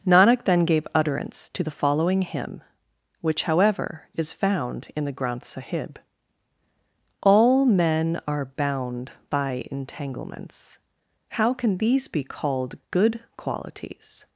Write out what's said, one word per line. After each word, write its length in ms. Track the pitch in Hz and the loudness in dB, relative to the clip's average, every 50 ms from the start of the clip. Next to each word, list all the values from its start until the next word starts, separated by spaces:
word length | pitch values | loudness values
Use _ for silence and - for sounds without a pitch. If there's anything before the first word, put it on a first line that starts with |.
| _ | _
Nanak 400 | 185 180 180 196 226 247 247 - | 6 8 8 8 8 6 4 2
then 200 | - 180 175 170 | 2 4 4 4
gave 220 | 160 160 156 - - - | 4 2 0 0 0 0
utterance 540 | 156 156 156 139 - - - - - - - | 0 0 2 -2 -2 -4 -8 -10 -16 -20 -14
to 140 | - - 156 | -6 -6 -6
the 80 | 151 | -6
following 520 | - - - 143 147 151 165 180 190 190 190 | -4 0 0 0 2 2 2 0 0 0 -2
hymn, 400 | - - 139 - - - - - _ _ _ _ _ _ _ _ _ _ _ | -2 -4 -6 -6 -6 -10 -14 -16 _ _ _ _ _ _ _ _ _ _ _
which, 220 | - 160 156 - - | -2 -2 -2 -2 -2
however, 640 | - 160 165 196 214 196 - - - - 151 - _ _ | 0 2 4 4 2 2 -2 -6 -8 -8 -14 -18 _ _
is 180 | - 160 - - | -4 -4 -4 -4
found 540 | _ - 196 202 160 127 123 123 123 - - _ | _ -2 0 0 -2 -2 -4 -6 -8 -10 -8 _
in 100 | 156 147 | -4 -4
the 80 | 143 135 | -4 -4
Granth 320 | - 135 123 123 123 - | -4 -4 -4 -4 -6 -10
Sahib: 540 | - - 135 135 - - 160 127 - - - _ _ _ _ _ _ _ _ _ _ _ _ _ _ _ _ _ _ _ _ _ _ _ _ | -12 -12 -12 -8 -6 -6 -6 -6 -8 -12 -20 _ _ _ _ _ _ _ _ _ _ _ _ _ _ _ _ _ _ _ _ _ _ _ _
All 440 | - 196 196 214 226 247 262 269 277 | 4 6 6 8 6 6 4 4 4
men 540 | 262 202 180 170 160 156 160 160 165 165 - _ | 4 4 4 4 2 2 2 2 0 -2 -2 _
are 180 | - 147 147 139 | -4 -4 -4 -4
bound 680 | 135 _ - 143 143 139 135 127 123 123 123 123 - - _ _ _ | -6 _ -4 -2 -2 -2 -2 -4 -4 -6 -6 -8 -10 -14 _ _ _
by 360 | - 143 139 135 127 127 - - | -2 -2 -2 -2 -4 -6 -6 -6
entanglements; 1080 | 135 139 135 - - - 143 139 120 113 113 50 - - 50 - - - - - - _ _ _ _ _ _ _ _ _ _ _ | -8 -8 -8 -8 -10 -8 -8 -8 -6 -8 -8 -10 -10 -12 -14 -16 -18 -20 -20 -20 -20 _ _ _ _ _ _ _ _ _ _ _
how 220 | - - 220 240 254 | -2 0 0 0 0
can 240 | 254 - 226 190 | 0 0 0 0
these 300 | 180 214 226 254 269 254 | 2 2 2 2 0 -2
be 160 | - - 147 135 | -2 -4 -4 -4
called 520 | _ - - - 147 135 131 127 135 - - _ _ | _ -8 -4 -4 -2 -2 -2 -4 -6 -8 -14 _ _
good 320 | - 175 202 233 226 226 - _ _ | 0 2 2 2 0 -2 -12 _ _
qualities 880 | - - - - - - - - - - - - _ - - - - - _ _ | -8 -6 -6 -4 -4 -8 -12 -12 -12 -12 -12 -14 _ -18 -20 -20 -20 -20 _ _